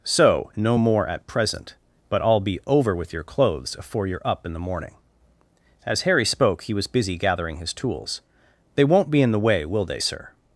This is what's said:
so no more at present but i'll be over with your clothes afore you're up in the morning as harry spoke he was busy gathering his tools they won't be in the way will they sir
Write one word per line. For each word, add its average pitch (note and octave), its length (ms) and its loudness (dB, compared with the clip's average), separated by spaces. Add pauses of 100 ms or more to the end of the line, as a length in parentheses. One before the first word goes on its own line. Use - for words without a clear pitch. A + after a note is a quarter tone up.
so G#2 520 2
no A2 220 2
more A2+ 300 4
at E2+ 200 -8
present - 500 -4 (320)
but G2+ 140 0
i'll A2 180 4
be G2 260 -4
over B2+ 300 2
with E2+ 160 -8
your D#2+ 120 -8
clothes E2 520 -2
afore - 300 -6
you're F#2 180 -6
up G2+ 220 -4
in E2 80 -8
the E2 60 -8
morning F2+ 340 -8 (920)
as G#2+ 160 -2
harry E3+ 220 2
spoke G2+ 380 0
he A2 120 -6
was G2+ 140 -2
busy F#2+ 280 -2
gathering E2+ 400 -2
his E2 180 -8
tools - 480 -6 (540)
they C#3+ 80 4
won't D#3 260 4
be D3 120 4
in A#2+ 100 4
the G#2+ 80 2
way G2+ 260 2
will G2 200 -2
they D2+ 160 -6
sir - 300 -6 (260)